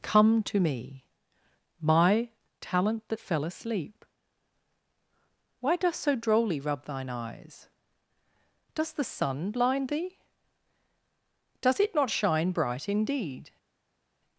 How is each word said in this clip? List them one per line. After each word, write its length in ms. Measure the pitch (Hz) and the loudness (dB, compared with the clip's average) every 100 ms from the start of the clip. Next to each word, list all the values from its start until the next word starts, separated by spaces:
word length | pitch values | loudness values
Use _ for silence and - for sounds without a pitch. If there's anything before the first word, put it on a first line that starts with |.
Come 420 | - 214 214 226 | 4 6 6 4
to 160 | - 202 | 0 0
me 460 | 170 127 127 131 _ _ _ _ _ _ _ _ | 0 0 -8 -14 _ _ _ _ _ _ _ _
my 500 | 156 160 175 220 240 _ _ _ | 4 6 6 4 -2 _ _ _
Talent 460 | - 180 202 226 _ | -4 0 0 -2 _
that 100 | 214 | -8
fell 240 | - 156 | -2 -2
asleep. 600 | 156 - 226 214 143 _ - _ _ _ _ _ _ _ _ _ _ _ _ _ _ _ | -2 -6 -4 -4 -4 _ -20 _ _ _ _ _ _ _ _ _ _ _ _ _ _ _
Why 160 | 247 | -2
dost 240 | 349 359 - | 2 0 0
so 160 | - | -2
drolly 440 | 262 226 220 226 151 | 0 2 2 2 -2
rub 260 | 143 143 | -2 -4
thine 240 | - 135 131 | -4 -6 -4
eyes. 580 | 123 117 110 139 - - _ _ _ _ _ _ _ _ _ _ | -6 -6 -10 -16 -20 -20 _ _ _ _ _ _ _ _ _ _
Does 180 | - 320 | -4 -4
the 100 | - | -4
sun 480 | 254 - 143 135 185 | -6 -2 -2 -2 -4
blind 380 | 240 247 269 269 | 0 0 0 -2
thee? 300 | 294 359 _ _ _ _ _ _ _ _ _ _ _ _ _ _ _ | -4 -6 _ _ _ _ _ _ _ _ _ _ _ _ _ _ _
Does 200 | 254 262 | 0 2
it 140 | 403 | 0
not 160 | 311 247 | 2 0
shine 420 | - 190 156 175 | 0 0 2 0
bright 360 | 170 127 123 - | 0 -2 -4 -2
indeed? 640 | 208 214 277 170 131 143 _ _ _ _ _ _ _ _ | -2 0 -2 -4 -8 -14 _ _ _ _ _ _ _ _